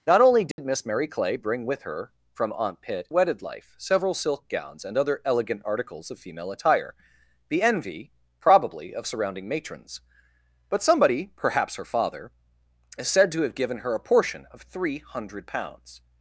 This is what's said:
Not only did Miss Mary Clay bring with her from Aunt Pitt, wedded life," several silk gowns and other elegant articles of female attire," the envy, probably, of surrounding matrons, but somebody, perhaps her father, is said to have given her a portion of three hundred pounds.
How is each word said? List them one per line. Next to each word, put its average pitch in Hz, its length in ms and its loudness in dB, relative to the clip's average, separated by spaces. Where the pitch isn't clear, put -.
Not 185 140 6
only 247 220 8
did 147 220 -8
Miss 131 200 -2
Mary 117 220 -2
Clay 104 280 -2
bring 117 300 -4
with 131 180 -4
her 87 280 -8
from 107 200 -2
Aunt 101 280 -4
Pitt, 92 280 -6
wedded 160 340 2
life," 67 360 -14
several 190 360 0
silk - 320 -4
gowns 71 380 -6
and 104 120 -4
other 143 280 0
elegant 113 400 0
articles 85 460 -6
of - 80 -10
female 87 340 -10
attire," 98 420 2
the 160 120 0
envy, 131 520 -2
probably, 107 560 4
of 120 100 -8
surrounding 98 440 -4
matrons, 117 500 -10
but 202 120 -2
somebody, 190 540 2
perhaps - 400 -2
her 95 100 -10
father, 98 460 -4
is 123 120 -6
said 190 240 4
to 165 80 -2
have 127 120 0
given 123 260 -2
her 113 160 -4
a - 60 -4
portion 196 480 2
of - 120 -20
three 160 380 -6
hundred 104 500 -10
pounds. - 560 -10